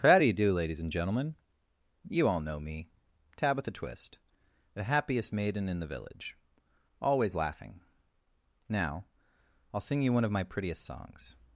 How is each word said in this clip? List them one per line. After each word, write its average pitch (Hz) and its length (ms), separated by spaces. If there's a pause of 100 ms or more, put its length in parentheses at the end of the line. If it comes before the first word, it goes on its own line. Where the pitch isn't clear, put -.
"How 165 160
do 170 80
you 113 80
do, 101 180
ladies 82 280
and 80 120
gentlemen? 104 440 (720)
You 160 180
all 87 140
know 76 180
me, 78 300 (460)
Tabitha 139 340
Twist, - 480 (560)
the 101 120
happiest 127 460
maiden 104 380
in 87 100
the 82 60
village; 65 500 (640)
always 127 360
laughing. 76 460 (880)
Now, 90 380 (680)
I'll 104 80
sing 143 220
you 131 100
one 120 140
of 104 60
my 98 100
prettiest 92 420
songs." - 520 (200)